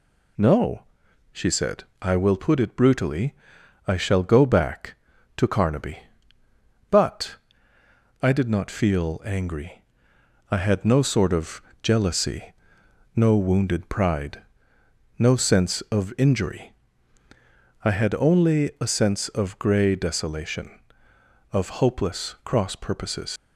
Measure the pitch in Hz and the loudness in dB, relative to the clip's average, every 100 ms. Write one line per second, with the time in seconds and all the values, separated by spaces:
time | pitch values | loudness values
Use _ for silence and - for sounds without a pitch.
0 | _ _ _ - 107 214 190 - _ _ | _ _ _ 0 4 4 2 -6 _ _
1 | _ _ _ - 92 - 64 - - _ | _ _ _ -4 -2 -2 -4 -6 -18 _
2 | 92 92 98 95 - 147 104 - 127 131 | -2 2 2 2 0 0 0 2 4 4
3 | 82 76 131 _ _ - - _ - 92 | -2 -4 -6 _ _ -20 -20 _ -4 -4
4 | - 95 90 117 139 101 69 - - - | 2 0 4 4 6 2 0 -8 -18 -20
5 | _ _ _ - 123 - 85 76 73 - | _ _ _ -2 0 2 0 -2 -10 -14
6 | - _ _ _ _ _ _ _ _ 208 | -20 _ _ _ _ _ _ _ _ 4
7 | 170 - - - _ _ _ _ _ _ | 4 -4 -16 -16 _ _ _ _ _ _
8 | _ _ 127 135 120 104 90 - 110 95 | _ _ 0 2 2 -2 -2 0 2 2
9 | 82 - 104 98 90 78 82 - _ _ | -2 -6 -6 -4 -4 -6 -10 -18 _ _
10 | _ _ _ _ _ 101 98 95 110 131 | _ _ _ _ _ -4 0 0 2 2
11 | 135 117 92 87 78 - _ _ - 110 | 2 0 2 0 -4 -16 _ _ -2 0
12 | 95 - - 58 - _ _ _ _ _ | 0 -2 -6 -8 -14 _ _ _ _ _
13 | _ - 113 107 92 92 95 87 - - | _ 0 2 4 4 2 2 -4 -4 -2
14 | 92 78 73 - _ _ _ _ _ _ | 0 0 -6 -14 _ _ _ _ _ _
15 | _ - 117 127 - 98 90 - - 107 | _ 0 2 2 2 2 2 -4 -4 -4
16 | 95 - 139 117 87 - - _ _ _ | -4 0 2 2 -2 -8 -20 _ _ _
17 | _ _ _ - _ _ _ _ 113 98 | _ _ _ -20 _ _ _ _ -2 0
18 | 107 - 143 180 165 156 147 - 117 - | -2 0 2 4 2 0 -2 -4 -6 0
19 | 107 101 - - 95 - 107 101 101 95 | 0 -2 -6 -4 -4 -2 0 2 2 0
20 | 87 - 82 78 76 - - - _ _ | -2 -4 -6 -8 -8 -10 -12 -20 _ _
21 | _ _ _ _ _ 101 92 - 127 - | _ _ _ _ _ -4 -4 0 0 0
22 | 95 - - - - 123 95 - - 95 | -6 -6 -12 -12 -2 -2 -2 -8 -8 -8
23 | 90 - 85 - _ | -8 -10 -12 -14 _